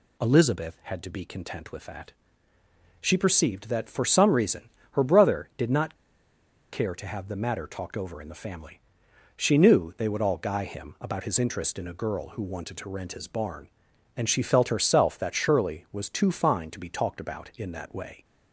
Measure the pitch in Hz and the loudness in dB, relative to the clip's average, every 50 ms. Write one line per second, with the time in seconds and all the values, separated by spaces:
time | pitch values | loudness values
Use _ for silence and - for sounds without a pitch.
0 | _ _ _ _ - 113 131 160 165 131 95 85 85 82 - _ _ - 95 90 | _ _ _ _ 0 6 6 6 6 6 0 -4 -6 -10 -12 _ _ -10 -10 -8
1 | - 92 82 98 87 - - 98 85 - - 82 78 - - 76 - - 76 73 | -8 -10 -8 -10 -10 -8 -10 -12 -10 -10 -10 -12 -12 -12 -14 -12 -12 -12 -14 -14
2 | 76 - _ _ _ _ _ _ _ _ _ _ _ _ _ _ _ _ _ _ | -16 -16 _ _ _ _ _ _ _ _ _ _ _ _ _ _ _ _ _ _
3 | - - 185 185 - 185 - - 170 123 95 95 - 110 120 113 113 - - - | 0 0 0 2 4 4 4 4 4 2 -2 -6 -6 -4 -4 -4 -4 -6 -4 -2
4 | 123 - - - 196 214 156 123 107 95 - - - - _ _ _ _ _ 151 | 0 4 6 6 6 6 6 2 2 0 -2 -6 -8 -20 _ _ _ _ _ 0
5 | 131 127 165 208 - 151 92 73 - _ _ - 123 113 131 147 156 151 - _ | 2 6 8 8 8 6 4 0 -4 _ _ -4 -2 0 2 0 0 -2 -8 _
6 | _ _ _ _ _ _ _ _ _ _ _ _ _ _ - - 120 98 87 - | _ _ _ _ _ _ _ _ _ _ _ _ _ _ -4 -4 -4 -4 -4 -8
7 | - 95 104 101 95 98 104 95 110 120 117 92 78 - - - 90 - - 110 | -10 -8 -8 -8 -8 -8 -8 -4 -4 -4 -4 -4 -6 -10 -8 -10 -10 -8 -6 -8
8 | 95 87 85 73 73 76 76 - - 107 90 80 78 69 - _ _ _ _ _ | -8 -8 -10 -14 -14 -14 -14 -12 -10 -10 -10 -12 -14 -18 -20 _ _ _ _ _
9 | _ _ _ _ _ _ _ - - - 147 143 170 226 190 104 85 82 - - | _ _ _ _ _ _ _ -6 0 2 6 8 8 8 8 8 4 -4 -6 -4
10 | 113 107 104 104 107 98 90 80 - 104 98 101 101 87 - - - 71 - _ | -2 -2 0 0 0 0 0 -2 -4 -4 -4 -4 -4 -6 -10 -12 -14 -14 -14 _
11 | - 98 110 95 - 107 95 - 123 117 - 101 80 - - - 87 87 87 90 | -10 -8 -8 -6 -4 -2 0 0 0 0 -2 -4 -4 -4 -4 -6 -10 -10 -8 -6
12 | 113 110 104 87 73 69 - - 104 87 92 90 80 - 90 - - 98 95 95 | -4 -4 -4 -4 -6 -8 -8 -10 -8 -6 -8 -8 -10 -10 -12 -12 -12 -10 -8 -8
13 | 92 87 - 92 - - - 113 110 95 78 73 69 _ _ _ _ _ _ _ | -8 -10 -10 -12 -12 -8 -6 -4 -4 -4 -6 -12 -16 _ _ _ _ _ _ _
14 | _ _ _ - 117 107 - 131 120 - - 127 123 - 120 101 - - - 156 | _ _ _ -4 -2 0 0 -2 2 4 4 4 4 4 0 2 4 4 6 6
15 | 101 80 - - - 87 - - - - 151 131 98 85 78 - _ _ - 101 | 4 2 0 -4 -8 -6 -4 -2 2 4 4 4 2 0 -6 -8 _ _ -8 -8
16 | 101 - - - - 95 170 - - 156 123 90 80 80 - - 90 85 - - | -8 -6 -2 0 0 0 2 2 2 2 2 2 -4 -10 -12 -12 -12 -10 -4 -2
17 | 123 101 - - 87 78 73 73 - - _ - 110 90 85 80 76 - - 92 | -2 -2 -2 -8 -10 -10 -10 -10 -14 -16 _ -10 -10 -8 -8 -10 -12 -10 -10 -10
18 | - - - - _ _ _ _ _ _ | -10 -12 -14 -20 _ _ _ _ _ _